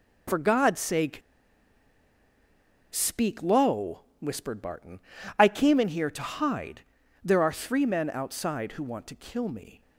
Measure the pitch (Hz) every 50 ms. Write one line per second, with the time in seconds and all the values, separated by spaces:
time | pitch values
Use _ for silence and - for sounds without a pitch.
0 | _ _ _ _ _ - 190 165 143 208 220 254 277 240 175 - - - 180 160
1 | 160 147 - - _ _ _ _ _ _ _ _ _ _ _ _ _ _ _ _
2 | _ _ _ _ _ _ _ _ _ _ _ _ _ _ _ _ _ _ - -
3 | - - - - 233 202 - - 160 170 208 262 277 233 139 104 101 87 80 -
4 | _ _ _ _ 151 147 135 - _ 143 113 101 - 87 85 - - 82 87 95
5 | _ - - - - - - - 214 202 208 - 262 294 302 262 226 185 151 165
6 | 156 147 139 - 131 - - - 302 294 226 113 78 - - - _ _ _ _
7 | _ _ _ _ - 175 196 185 160 160 - - - - 240 277 285 240 190 170
8 | 156 151 - 131 135 - - - - 170 151 127 110 104 - - 151 123 117 107
9 | - - 123 _ - - - 240 247 202 127 101 - - - _ _ _ _